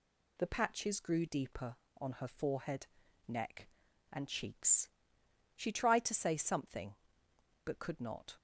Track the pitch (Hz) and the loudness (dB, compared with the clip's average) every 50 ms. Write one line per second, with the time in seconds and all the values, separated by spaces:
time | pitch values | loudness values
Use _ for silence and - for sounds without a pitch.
0 | _ _ _ _ _ _ _ - - - - - 220 - - - - 208 202 - | _ _ _ _ _ _ _ -4 -2 -2 2 0 0 0 0 -4 -2 -2 -2 -2
1 | - - 165 165 170 160 - 143 135 - - - 139 120 117 _ _ _ _ - | 0 2 2 2 2 2 0 -2 -2 -2 -4 -6 -6 -6 -8 _ _ _ _ -6
2 | 139 131 127 - 131 123 - - - 143 135 131 - - 139 139 - _ - - | -6 -6 -4 -4 -6 -8 -4 0 0 2 2 0 0 -4 -4 -4 -6 _ -20 -20
3 | - - _ _ _ - 120 117 110 - - - - - - _ _ _ _ _ | -20 -20 _ _ _ -4 -4 -4 -4 -4 -8 -16 -18 -18 -20 _ _ _ _ _
4 | _ _ - 135 139 - - - - 104 107 _ - - - - - - _ _ | _ _ -8 -8 -6 -4 -4 -4 -4 -6 -8 _ 4 4 4 4 4 -6 _ _
5 | _ _ _ _ _ _ _ _ _ _ _ - - 233 214 - - 233 226 240 | _ _ _ _ _ _ _ _ _ _ _ -4 -4 -2 0 4 6 6 6 6
6 | 233 - 220 - - 175 160 151 - - 196 151 - - - 107 92 101 104 _ | 4 2 -2 0 2 2 2 2 0 0 0 -2 -2 -6 -8 -8 -8 -8 -12 _
7 | _ _ _ _ _ _ _ _ _ _ _ _ _ 160 151 _ - - 160 - | _ _ _ _ _ _ _ _ _ _ _ _ _ -8 -8 _ -4 -6 -4 -4
8 | 123 113 95 - - - - - | -4 -6 -6 -6 -10 -14 -16 -16